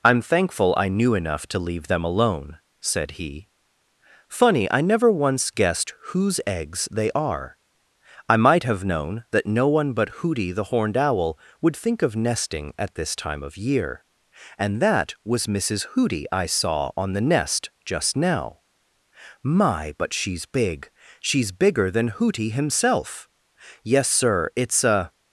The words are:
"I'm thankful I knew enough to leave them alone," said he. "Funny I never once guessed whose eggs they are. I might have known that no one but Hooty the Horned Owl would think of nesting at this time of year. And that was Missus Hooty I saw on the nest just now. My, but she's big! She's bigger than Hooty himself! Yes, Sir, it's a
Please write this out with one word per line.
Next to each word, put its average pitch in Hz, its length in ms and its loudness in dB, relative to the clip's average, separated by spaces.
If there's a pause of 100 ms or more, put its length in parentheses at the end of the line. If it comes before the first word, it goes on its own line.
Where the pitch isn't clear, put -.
"I'm 123 180 6
thankful 165 560 2
I 95 120 2
knew 113 240 2
enough 80 340 -2
to 101 120 -4
leave 87 280 -6
them 85 160 0
alone," 85 540 0 (220)
said - 320 -4
he. 78 380 -12 (760)
"Funny 180 440 4
I 131 100 2
never 220 300 4
once 143 400 0
guessed 90 420 0 (180)
whose 190 360 0
eggs 82 440 -4
they 107 200 0
are. 87 460 -4 (680)
I 113 100 6
might 139 260 6
have 98 280 0
known 85 420 -2
that 107 160 2
no 117 200 2
one 147 260 2
but 107 160 0
Hooty 120 440 -2
the 107 120 -4
Horned 107 320 0
Owl 110 400 0 (240)
would 160 140 2
think 233 260 -2
of 123 140 0
nesting 110 640 -2
at - 160 -6
this 80 180 -6
time 73 300 -6
of 71 140 -12
year. 104 480 -4 (520)
And 104 240 -2
that 170 340 2 (100)
was 117 240 -2
Missus 101 420 -2
Hooty 220 400 0
I 92 140 0
saw 78 500 -2
on 95 160 -2
the 101 100 0
nest 123 500 0 (140)
just - 300 -4
now. 139 440 -2 (840)
My, 123 540 0
but - 160 -4
she's 90 320 -6
big! 87 440 -2 (300)
She's 120 320 -2
bigger 117 400 2
than 113 180 0
Hooty 110 420 -2
himself! 147 760 -2 (560)
Yes, 127 260 2
Sir, 101 460 2
it's 123 300 -2
a 101 260 2 (220)